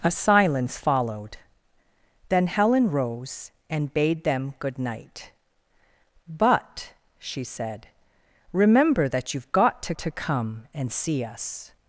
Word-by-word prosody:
A 170 - +4
silence 175 -10 +3
followed. 110 -5 -2 0.9
Then 180 -1 +3
Helen 220 +6 +3
rose 130 -3 -5 0.2
and 150 -3 -3
bade 160 +1 +1
them 140 -2 -2
good 135 -1 -6
night. 120 -3 -8 1.0
"But," 160 -1 +1 0.3
she 130 - -7
said, 110 -3 -8 0.6
"remember 220 - +5
that 130 -1 -3
you've 135 -1 -9
got 190 - +3
to 170 - -4
to 165 - -5
come 115 -7 -4
and 130 -7 -6
see 145 -7 -2
us." 115 0 -9
140 Hz, 120 wpm, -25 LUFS, 125-170 Hz, 1.0 s, remember